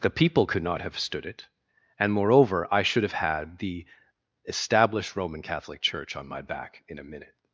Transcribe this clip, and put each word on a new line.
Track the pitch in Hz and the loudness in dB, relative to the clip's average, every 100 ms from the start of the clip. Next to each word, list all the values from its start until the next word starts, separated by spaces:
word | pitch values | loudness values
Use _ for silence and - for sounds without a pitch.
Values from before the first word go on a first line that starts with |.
The | 98 | 0
people | - 165 139 98 | 2 4 4 2
could | 98 | 0
not | 85 82 | -2 -4
have | 95 - | -6 -8
stood | - 76 85 | -8 -8 -10
it; | - - _ _ _ _ _ | -14 -20 _ _ _ _ _
and, | 104 | 0
moreover, | 104 101 131 120 92 87 | 2 6 8 8 4 2
I | 101 | 2
should | 95 120 | 2 0
have | 104 - | 0 -2
had | 82 78 78 87 | -2 -2 -6 -8
the | 98 85 80 - _ _ _ _ - | -8 -8 -12 -20 _ _ _ _ -10
Established | - - 110 113 107 92 | -8 2 4 4 2 -4
Roman | 98 90 78 | -6 -6 -6
Catholic | 76 78 - 73 | -8 -8 -8 -4
Church | - 78 73 71 | -4 -4 -10 -12
on | 69 | -10
my | 69 | -12
back | 69 69 64 - _ | -10 -10 -12 -18 _
in | 73 | -16
a | |
minute. | 71 76 - _ _ | -14 -16 -18 _ _